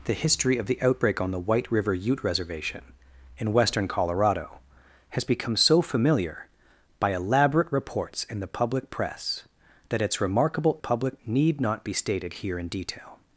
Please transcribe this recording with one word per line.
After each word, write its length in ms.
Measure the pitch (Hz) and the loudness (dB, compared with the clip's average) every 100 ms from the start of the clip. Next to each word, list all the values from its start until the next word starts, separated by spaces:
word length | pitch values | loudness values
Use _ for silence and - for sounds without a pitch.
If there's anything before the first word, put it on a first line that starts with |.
The 80 | - | -4
history 440 | 104 160 - 127 123 | -2 0 2 2 2
of 80 | |
the 160 | 101 131 | 0 2
outbreak 400 | 127 131 113 95 | 2 4 2 2
on 80 | 95 | -2
the 100 | 92 | -2
White 320 | 90 113 - | 2 0 2
River 220 | 113 104 | 0 2
Ute 300 | 92 104 131 | 0 0 0
Reservation, 580 | 98 90 85 80 - - - - - - - - | 0 -2 -4 -6 -6 -10 -18 -20 -20 -20 -20 -6
in 160 | 110 | 2
western 360 | 110 113 113 95 | 4 4 2 0
Colorado, 680 | - 87 87 104 90 76 - - - - - _ | 0 0 2 2 2 -6 -16 -20 -20 -20 -20 _
has 140 | - | -6
become 320 | - 120 - 110 | 0 -2 0 0
so 260 | - 165 | 4 4
familiar 640 | - 117 127 139 82 - - _ _ _ _ _ | 4 2 2 2 0 -8 -18 _ _ _ _ _
by 120 | 101 | 0
elaborate 580 | 92 92 131 143 151 170 | 0 2 4 4 2 0
reports 520 | 139 - 104 85 - | -4 -2 -6 -6 -8
in 140 | - 107 | -8 -8
the 80 | 95 | -8
public 440 | - 117 131 - | -2 -2 -2 -4
press 520 | - 87 - - - - _ _ _ _ | -6 -6 -4 -10 -10 -12 _ _ _ _
that 120 | 113 | -2
its 200 | 104 - | 0 0
remarkable 560 | 95 104 156 160 156 - | 0 2 2 2 0 0
public 440 | - 120 131 - 110 | -2 0 -2 -4 -2
need 340 | 123 160 143 | 2 2 2
not 240 | 117 107 | -2 -2
be 80 | - | -4
stated 420 | 98 - 95 87 | -4 -2 -2 -4
here 240 | - 101 87 | -6 -4 -4
in 80 | 87 | -4
detail. 500 | 98 87 - - - _ | -4 -6 -10 -18 -20 _